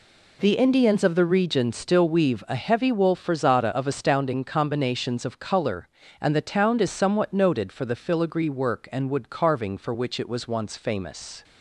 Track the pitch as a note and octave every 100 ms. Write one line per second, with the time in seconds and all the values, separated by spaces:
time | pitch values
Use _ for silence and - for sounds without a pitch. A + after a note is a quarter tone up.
0 | _ _ _ _ G3+ G3+ C4 C4 A#3+ G3+
1 | F#3+ E3+ E3+ F#3 F3+ C#3 A#2+ - - F3+
2 | E3+ E3 D3 A2 - B2 - A3+ C4 G#3+
3 | F#3+ F3+ - D#3+ D3 B2+ A2 C3 C3+ -
4 | D#3+ C#3 C3+ B2+ B2+ D#3+ D3 D3 C3 B2
5 | - A#2+ B2+ - - F#3+ C#3 F2 - _
6 | - - D3 D3+ - G3+ G#3 A#3 F3+ -
7 | G3 G#3 - G3 F#3+ A#2+ F#2+ - A#2 A#2+
8 | - E3 E3 E3 D#3+ C3 C3 G#2+ - C3
9 | C3+ C#3 - - E3+ C#3+ G2+ G2 - A#2
10 | B2 - G#2+ A#2+ - A2+ G#2 - - G#2
11 | E2+ - - - _ _